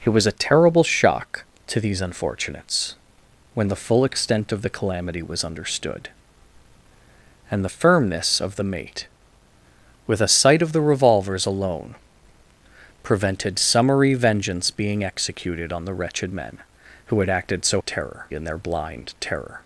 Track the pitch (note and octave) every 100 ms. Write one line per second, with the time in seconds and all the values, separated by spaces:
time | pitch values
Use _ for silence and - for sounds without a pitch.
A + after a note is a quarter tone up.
0 | - G#2+ G#2 - - D3 E3+ E3 D#3+ -
1 | G#2+ C2 - - - _ - A#2 G#2 F#2
2 | F2+ - D#2+ - - D2 - - - -
3 | _ _ _ _ _ - G2+ G#2+ - A#2
4 | C3 - - A2 G#2 G#2 A#2 - G2 F2+
5 | F2 E2+ D#2+ E2 E2 E2 D#2+ - - -
6 | - _ _ _ _ - _ - _ _
7 | _ - _ _ - G#2 F#2+ - E3+ F3+
8 | G#2+ E2 - - F#2+ G2 G2 F2+ A#1 -
9 | - _ _ _ _ _ _ _ _ _
10 | - G#2+ G#2 - C3+ D#3 E3 D#3 D3+ C#3
11 | C3 G#2+ F#2+ F#2 - G2 G2 D#2+ - -
12 | _ _ _ _ _ _ _ - - _
13 | - G#2 G2 F#2+ G#2 F#2+ - A#2 C3 C#3
14 | C#3 C3 A#2+ G#2+ G2 F2 - - G#2 G#2
15 | F#2+ - - - F#2 E2 E2 E2+ F2 F2+
16 | F2 - F#2+ F#2+ A#1 - - _ - -
17 | - A2 F#2+ F#2 - F2+ - G2 - -
18 | C2+ - - D2+ D#2+ D#2 - E2+ D#2 B1
19 | - - - D2+ - -